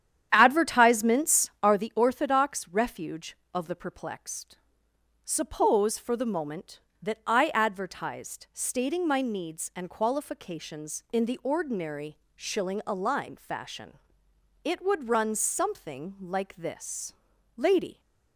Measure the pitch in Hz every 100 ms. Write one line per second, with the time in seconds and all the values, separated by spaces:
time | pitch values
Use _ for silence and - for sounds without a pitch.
0 | _ _ _ 214 247 294 320 247 233 233
1 | 226 247 320 - - _ 208 202 220 -
2 | 247 - 285 269 277 - - 180 233 -
3 | 156 160 - - _ 180 165 170 180 -
4 | 160 110 - - - - _ _ _ _
5 | _ _ - - 302 - 302 226 208 -
6 | - 233 240 180 147 160 - - _ _
7 | 190 220 - 233 311 - 220 190 185 -
8 | 160 127 113 - - - - 254 254 349
9 | 349 269 254 202 165 160 - 180 180 -
10 | 220 277 - - - 160 - 156 151 -
11 | _ 233 226 254 254 311 311 202 156 147
12 | 151 - _ _ - 220 185 196 - 190
13 | 208 269 123 135 - 135 117 - 98 -
14 | _ _ _ _ _ _ 269 349 370 392
15 | 226 233 220 214 - - 381 392 - 135
16 | 170 196 180 190 196 - 160 - - -
17 | - _ _ _ _ - 311 381 - -
18 | _ _ _